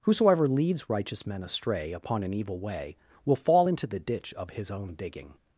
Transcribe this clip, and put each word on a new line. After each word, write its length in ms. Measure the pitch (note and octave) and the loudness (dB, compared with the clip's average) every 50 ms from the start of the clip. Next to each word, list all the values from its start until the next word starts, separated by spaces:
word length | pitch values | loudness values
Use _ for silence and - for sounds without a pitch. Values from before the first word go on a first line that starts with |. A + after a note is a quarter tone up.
| _ | _
Whosoever 420 | G#3+ A3 - A3+ G3+ F#3 E3 D#3 | 2 4 6 6 6 6 6 4
leads 420 | C3+ C3 C#3 D#3 F3 F#3 D3+ - - | 2 4 2 2 0 0 -4 -2 -2
righteous 380 | A2 G#2 G#2 - G#2+ - - | -2 -2 -2 -4 -6 -6 -6
men 160 | G#2 G2+ F#2+ F#2 | -6 -6 -6 -4
astray 480 | F2+ - - - A#2+ G#2 E2+ D#2 D#2+ | -4 -4 -2 0 -2 -2 -2 -4 -6
upon 320 | F2 E2+ - - A#2 G#2+ G2 | -8 -8 -4 -4 -2 -2 -2
an 100 | F#2 G2 | -2 -2
evil 240 | G#2 G#2+ G2 F#2+ | -4 -4 -4 -6
way, 380 | F2+ F#2+ G#2 G2 D#2 C#2+ D2 D#2 _ _ _ _ _ _ | -6 -6 -6 -6 -6 -8 -10 -12 _ _ _ _ _ _
will 120 | C#3 C#3 | 0 0
fall 340 | - - - E3 F3+ F3+ | 2 4 4 6 6 6
into 180 | E3+ E3+ - - | 4 2 0 -2
the 140 | A2+ G2+ F#2+ | -6 -6 -6
ditch 340 | D#2+ - A#2 G2+ - - - | -4 -4 -4 -4 -6 -10 -10
of 160 | - F#2 F2+ | -10 -10 -8
his 200 | - A#2 G2+ F#2+ | -8 -8 -6 -6
own 240 | G2+ G2 G2+ F#2 E2+ | -6 -8 -8 -10 -8
digging!" 440 | - F#2+ E2+ - C#2 C2+ C#2+ C2+ _ _ _ _ | -8 -10 -10 -10 -12 -16 -16 -20 _ _ _ _